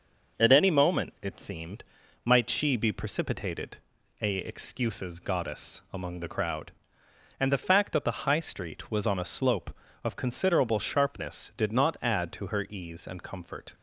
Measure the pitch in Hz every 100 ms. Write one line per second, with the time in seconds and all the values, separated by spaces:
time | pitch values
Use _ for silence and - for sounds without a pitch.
0 | _ _ _ - 113 135 190 147 151 160
1 | 90 _ 98 - - 82 82 104 - _
2 | _ _ 120 123 113 - 151 123 110 -
3 | 107 - 160 120 98 82 - - _ _
4 | _ _ 104 95 - - - - 120 -
5 | 90 85 - 92 78 76 - - _ 92
6 | 90 87 85 - 85 78 - - _ _
7 | _ _ _ _ 135 135 - 190 208 147
8 | - - - 151 - - 85 - - 107
9 | 104 95 87 - 131 101 - - - -
10 | 117 - 127 - 190 170 120 107 - 147
11 | 139 - 76 - - - 107 113 147 -
12 | 123 101 85 - 95 104 98 104 85 85
13 | - 92 - 95 85 - - -